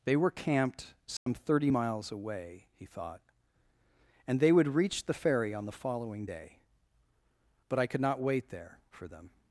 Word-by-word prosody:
They 130 - +3
were 180 +5 +4
camped 135 -5 -1
some 125 - -4
thirty 145 +1 +1
miles 115 -5 0
away, 95 -4 -10
he - - -18
thought, - - -11 1.0
and 130 +1 0
they 155 +1 +7
would 165 -4 +7
reach 170 +7 +1
the 160 - -1
ferry 115 -8 +1
on 105 0 -7
the 105 - -8
following 115 -4 -6
day. 105 - -12 1.1
But 130 - -1
I 130 - +3
could 135 +2 -3
not 135 -1 +1
wait 130 -1 -1
there 85 -3 -15
for - - -15
them. - - -19
130 Hz, 170 wpm, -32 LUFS, 105-140 Hz, 1.1 s, they